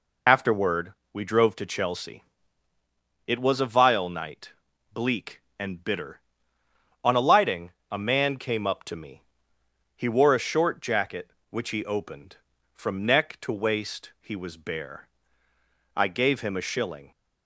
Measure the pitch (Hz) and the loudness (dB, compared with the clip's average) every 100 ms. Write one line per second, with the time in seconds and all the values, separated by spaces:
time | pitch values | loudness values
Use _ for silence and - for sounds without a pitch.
0 | _ _ 123 131 - 104 98 85 85 _ | _ _ 4 6 4 0 0 0 -4 _
1 | _ 101 95 113 113 - 98 - 98 107 | _ -10 0 4 4 2 -8 -4 -4 -4
2 | - 57 _ _ _ _ _ _ _ _ | -10 -16 _ _ _ _ _ _ _ _
3 | _ _ - 120 127 131 131 120 127 110 | _ _ -6 0 0 2 2 6 6 4
4 | 90 85 80 - - _ _ _ _ 110 | -2 -6 -10 -12 -20 _ _ _ _ -4
5 | 123 113 - - _ - 98 87 95 92 | -2 -2 -6 -20 _ -10 -10 -8 -6 -6
6 | 71 - _ _ _ _ _ _ _ _ | -8 -16 _ _ _ _ _ _ _ _
7 | 123 123 135 202 170 90 87 _ _ 101 | 2 2 6 6 4 -4 -8 _ _ -6
8 | 104 135 143 135 - 113 101 92 - 87 | 0 0 0 -2 -4 -2 -2 -4 -6 -12
9 | 73 - _ _ _ _ _ _ _ _ | -12 -18 _ _ _ _ _ _ _ _
10 | 123 113 147 127 - 156 170 - - 110 | -2 4 6 4 2 0 0 -2 -2 0
11 | 98 90 - _ _ 110 117 107 104 104 | 0 -8 -12 _ _ -6 -4 -6 -2 -4
12 | - 71 71 - _ _ _ _ 110 95 | -4 -16 -16 -20 _ _ _ _ -6 -2
13 | 107 139 - - - 107 110 107 104 - | 2 2 2 -10 -8 -2 0 0 -4 -12
14 | - _ - 104 90 82 78 80 69 76 | -16 _ -10 -8 -8 -10 -8 -8 -8 -16
15 | - _ _ _ _ _ _ _ _ - | -20 _ _ _ _ _ _ _ _ 0
16 | 101 90 127 131 107 95 - - 104 73 | 0 2 0 0 -2 -4 -4 -4 -4 -6
17 | 71 _ _ _ | -18 _ _ _